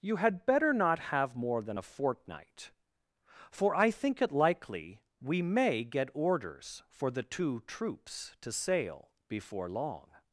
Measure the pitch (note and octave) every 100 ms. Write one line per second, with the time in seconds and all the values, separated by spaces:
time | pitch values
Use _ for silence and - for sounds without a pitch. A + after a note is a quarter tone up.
0 | F#3+ G#3 A3 F#3 - C#4 D#4 B3+ F3 E3
1 | - C#3+ C#3 B2 A#2+ A#2 G#2+ G2 - -
2 | C#3 A#2+ - D#2 - - - _ _ _
3 | _ _ _ - - - G3 E3+ A3+ -
4 | C#4 B3 C4 C#3+ D#3 F3 - F#2 D#2+ G2+
5 | _ _ C3 F3 F3 G#3+ B3+ A#2 A#2 C3+
6 | C3 D3 E3+ F3 F#2+ C#2 - - _ -
7 | C3+ B2 B2 - E3 A#2+ - - A3 -
8 | - - - - A#2+ - - F#3 G2+ D2
9 | - _ _ G#2+ - G2+ F2+ G2+ D3+ E2
10 | - - _